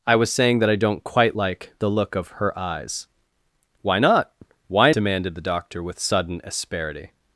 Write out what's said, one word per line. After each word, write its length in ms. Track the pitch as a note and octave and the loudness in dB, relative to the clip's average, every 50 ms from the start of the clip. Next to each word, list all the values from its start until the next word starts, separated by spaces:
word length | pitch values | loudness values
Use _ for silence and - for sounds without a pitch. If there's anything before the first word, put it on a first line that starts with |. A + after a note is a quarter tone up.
| _ | _
"I 80 | - A#2 | 2 4
was 180 | A2+ A#2 - - | 4 2 0 2
saying 260 | - B2+ A#2+ A#2+ A#2 | 2 2 2 4 4
that 100 | A2 G#2+ | 2 2
I 60 | G#2+ | 2
don't 280 | G2+ A2 G#2+ G#2 - _ | 2 2 0 0 -2 _
quite 340 | - - B2 A#2 A2+ - | -2 2 2 2 2 2
like 400 | G#2+ G2+ F#2+ F2+ _ - - _ _ | -2 -4 -4 -4 _ -14 -20 _ _
the 120 | G#2+ G#2 | -2 -2
look 240 | G#2 G#2+ G2+ - - | 0 0 -2 -2 -4
of 140 | F#2+ F2 - | -6 -6 -6
her 280 | - - G#2 G2+ - | -8 -4 -4 -4 -4
eyes." 500 | - F#2 F2+ E2 D#2 B1+ G#1+ - - - _ _ _ _ _ _ _ _ _ _ _ _ _ _ _ | -4 -8 -6 -6 -8 -8 -10 -12 -12 -12 _ _ _ _ _ _ _ _ _ _ _ _ _ _ _
"Why 160 | - G2+ F#2 G2 | -2 0 2 4
not? 320 | B2+ E3+ - F#3 - _ _ _ - _ _ _ _ | 4 4 4 2 0 _ _ _ -20 _ _ _ _
Why?" 260 | _ F#2 G2+ A#2+ D3 | _ 2 4 6 6
demanded 440 | D#3 A2 G#2 G2+ F#2+ F#2+ F#2 F#2+ D#2+ | 4 4 2 2 0 0 -2 -4 -6
the 60 | F2 | -6
doctor 420 | E2 F#2 F2 F2 - _ - F2 E2+ | -4 -4 -4 -4 -6 _ -10 -8 -8
with 160 | F2+ F2 - | -8 -8 -8
sudden 400 | - - G#2+ F#2+ F2 E2 F2+ E2+ - | -4 0 0 0 0 -2 -8 -10 -10
asperity. 680 | - - - - _ G2 F2 D#2+ D#2 D2 D2 D#2+ - _ _ _ _ _ | -10 -10 -10 -10 _ -8 -6 -6 -8 -8 -12 -16 -16 _ _ _ _ _